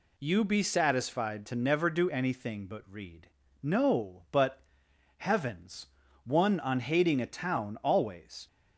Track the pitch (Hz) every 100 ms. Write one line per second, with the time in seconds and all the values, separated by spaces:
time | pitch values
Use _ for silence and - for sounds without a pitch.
0 | _ _ 143 196 202 208 - 175 156 131
1 | - 127 110 107 104 120 127 151 170 160
2 | 180 127 131 127 120 104 98 107 98 101
3 | 92 82 - _ _ _ 139 202 285 151
4 | 98 90 - 143 135 - _ _ _ _
5 | _ _ 175 208 131 90 90 - - _
6 | _ _ 117 151 202 190 127 127 120 165
7 | 180 139 113 - 180 156 104 107 139 185
8 | 113 85 87 - - _ _